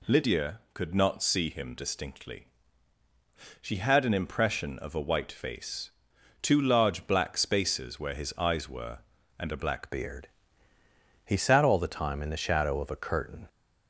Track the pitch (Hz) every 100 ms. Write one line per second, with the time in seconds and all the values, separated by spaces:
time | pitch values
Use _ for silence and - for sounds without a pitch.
0 | - 143 131 85 73 104 _ - 80 98
1 | 98 - - 98 80 - 65 62 67 -
2 | 71 - - 58 - _ _ _ _ _
3 | _ _ _ _ - - - 98 117 139
4 | 131 98 92 - 110 - 76 65 76 78
5 | 71 80 69 - 67 58 - - - _
6 | _ _ _ _ - 147 135 120 107 90
7 | - 95 - - - 101 95 - 62 -
8 | 73 69 71 - 85 82 73 64 58 60
9 | _ _ _ - 80 71 76 64 - 69
10 | - - - _ _ _ _ _ _ _
11 | _ _ - 101 - 131 147 95 85 -
12 | 76 69 76 78 - 80 76 69 71 69
13 | - 80 - 78 87 _ _ _